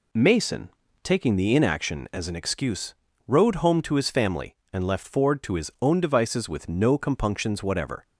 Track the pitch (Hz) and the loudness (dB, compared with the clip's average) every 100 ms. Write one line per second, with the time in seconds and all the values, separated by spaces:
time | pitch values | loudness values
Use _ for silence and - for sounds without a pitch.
0 | _ 110 147 233 - - - _ _ _ | _ 2 4 4 0 -8 -10 _ _ _
1 | - 190 127 98 98 135 120 78 - 76 | -2 0 2 2 4 4 2 0 -4 -8
2 | 62 - 87 85 - - 135 95 - _ | -8 -8 -8 -6 -6 -4 -4 -4 -8 _
3 | _ _ - 139 226 175 170 165 - 143 | _ _ 2 4 4 2 2 2 2 -2
4 | - 135 104 82 57 _ _ 95 92 95 | 0 0 0 -2 -6 _ _ -4 -2 -2
5 | - 143 139 147 - 87 73 _ 131 180 | -2 0 0 0 -2 -4 -4 _ 0 2
6 | 170 131 117 123 110 73 - 85 110 143 | 2 2 2 -2 -4 -8 -4 2 2 2
7 | - 135 107 101 110 104 98 92 67 65 | 0 -2 -2 -2 -4 -2 -2 -2 -4 -10
8 | _ | _